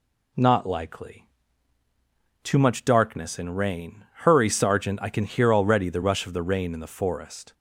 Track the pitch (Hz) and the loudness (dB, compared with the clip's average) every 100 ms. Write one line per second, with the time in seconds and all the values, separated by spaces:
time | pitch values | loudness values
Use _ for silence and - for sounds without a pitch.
0 | _ _ _ - 123 117 92 85 82 - | _ _ _ 0 2 2 0 -6 -8 -14
1 | - - _ _ _ _ _ _ _ _ | -18 -18 _ _ _ _ _ _ _ _
2 | _ _ _ _ - 147 135 - - 117 | _ _ _ _ 0 2 2 2 2 4
3 | 110 - 80 - 87 90 101 85 85 - | 2 -4 -12 -10 -8 -4 -4 -4 -10 -18
4 | - - - 156 107 - 107 101 101 95 | -20 -2 4 4 4 0 2 2 0 -6
5 | 101 - 101 - 120 107 98 107 90 90 | -6 -6 -4 0 2 4 4 2 0 -2
6 | 92 98 - 87 87 95 90 82 78 - | -2 -2 -4 -6 -2 -2 -4 -8 -12 -6
7 | 95 76 82 - - _ | -4 -4 -10 -18 -20 _